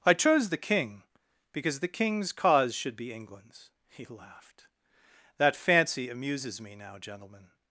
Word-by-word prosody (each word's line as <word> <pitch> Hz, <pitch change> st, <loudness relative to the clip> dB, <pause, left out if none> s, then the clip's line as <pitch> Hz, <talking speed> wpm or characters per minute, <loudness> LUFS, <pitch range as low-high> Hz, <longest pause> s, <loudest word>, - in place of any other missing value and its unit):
I 180 Hz, -1 st, +7 dB
chose 305 Hz, -, +3 dB
the 165 Hz, -, -3 dB
King, 120 Hz, -, -2 dB, 0.5 s
because 150 Hz, -2 st, -4 dB
the 180 Hz, -, -3 dB
King's 210 Hz, -1 st, -3 dB
cause 135 Hz, -5 st, +3 dB
should 135 Hz, -1 st, -6 dB
be 120 Hz, +1 st, -11 dB
England's." 110 Hz, -1 st, -19 dB, 0.2 s
He -, -, -18 dB
laughed. -, -, -22 dB, 0.7 s
"That 145 Hz, -1 st, +4 dB
fancy 165 Hz, -8 st, +2 dB
amuses 130 Hz, -2 st, -7 dB
me 105 Hz, -2 st, -17 dB
now, 100 Hz, -1 st, -17 dB
gentlemen. 100 Hz, -1 st, -18 dB
130 Hz, 150 wpm, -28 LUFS, 105-170 Hz, 0.7 s, I